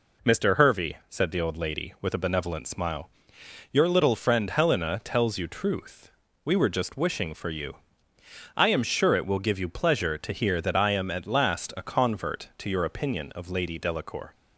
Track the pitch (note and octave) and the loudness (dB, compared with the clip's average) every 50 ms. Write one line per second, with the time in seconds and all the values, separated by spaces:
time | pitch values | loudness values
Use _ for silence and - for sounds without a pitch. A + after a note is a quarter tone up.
0 | _ _ _ _ - A#2 A2+ - - G2+ F#2 - D3 C#3 A2+ F#2+ F2 D2+ - - | _ _ _ _ 2 2 4 4 4 2 6 6 6 6 6 2 -4 -6 -6 -10
1 | _ _ - - F#2+ E2 F2 F2 E2 E2 D#2 D#2+ E2 D#2 D#2 D#2 E2 F2+ - _ | _ _ -2 -2 0 0 2 0 -2 -2 -2 -2 -4 -4 -4 -4 -8 -10 -10 _
2 | - F#2 - F2+ E2 G#2+ F#2 F#2 E2+ F2 E2 D2+ - - - - F2 E2+ D#2+ C#2+ | -4 -2 -2 0 0 0 0 0 0 -2 -6 -6 -8 -10 -6 -4 -4 -2 -4 -6
3 | - - _ _ _ _ _ - - - - - - _ - C3+ D#3+ F3+ F3+ F3+ | -8 -12 _ _ _ _ _ -20 -20 -20 -20 -20 -20 _ 4 4 4 6 6 6
4 | D#3 C3+ A2+ - - - A#2+ A#2 G#2 F#2+ - - D#3+ E3+ C3+ F#2 E2 D#2+ F2 A2 | 6 6 4 4 4 4 4 4 2 0 0 2 2 2 2 2 0 -2 -2 -4
5 | _ - - B2 A#2+ A2+ G2+ - A#2 - - - - G3+ F3 - - - - - | _ -2 0 2 2 2 0 -4 -6 -6 -8 -6 -4 -4 -4 -4 -6 -12 -20 -20
6 | - - _ _ _ _ _ _ _ D3 F3+ G3+ D3 G2+ E2 F#2 F2+ - - B2+ | -20 -20 _ _ _ _ _ _ _ -2 2 2 2 2 2 -2 -4 -4 -2 -2
7 | D#3 F3+ - - F2 D#2+ D#2 - - E2+ D#2+ D#2 C#2+ C2+ C2 - _ _ _ _ | -2 -2 -2 -4 -4 -6 -6 -6 -6 -6 -6 -4 -6 -8 -10 -14 _ _ _ _
8 | _ _ _ _ _ - - - - - - - F3 A3 G#3+ C#3+ A#2 - - - | _ _ _ _ _ -20 -20 -20 -20 -10 0 2 2 4 4 2 0 0 0 2
9 | G3 F#3 B2 F2+ D#2 F2+ G2 F#2+ G2 A2 G2+ F#2 F#2 E2+ _ - - E3+ D3+ A2 | 4 4 4 2 2 0 -2 0 0 0 0 0 -2 -4 _ 0 2 2 2 2
10 | F#2 D#2+ D#2 D#2 - - G2+ - - G2+ F2+ E2+ D#2 F#2 F2 F#2+ G2+ G#2 G2+ G2 | 0 -2 -2 -4 -6 -8 -4 -2 0 0 0 0 0 0 2 2 2 2 0 0
11 | F#2 F#2+ F2 F#2 E2+ F#2+ A2+ C#3 C3+ G#2 E2+ - - - - - - - - - | -2 -4 -4 -6 -6 -2 0 0 2 0 0 -2 -6 -10 -10 -12 -12 -2 0 2
12 | B2+ A#2 G#2+ G2+ - D#2 - - - - _ - - G#2 F#2+ F#2 E2+ D#2+ _ - | 2 2 0 -2 -4 -6 -6 -8 -12 -20 _ -10 -6 -2 -2 0 0 -2 _ -4
13 | C#3+ C#3 A#2+ E2+ C#2+ - - F2+ F2 F2 F2+ F2+ F2+ E2 E2 D#2+ - F2 E2 E2 | -4 -4 -4 -4 -6 -8 -10 -12 -8 -4 -4 -4 -2 -4 -6 -4 -4 -4 -4 -4
14 | D#2 - - D2+ - A#1+ _ _ _ _ _ | -6 -8 -10 -10 -12 -12 _ _ _ _ _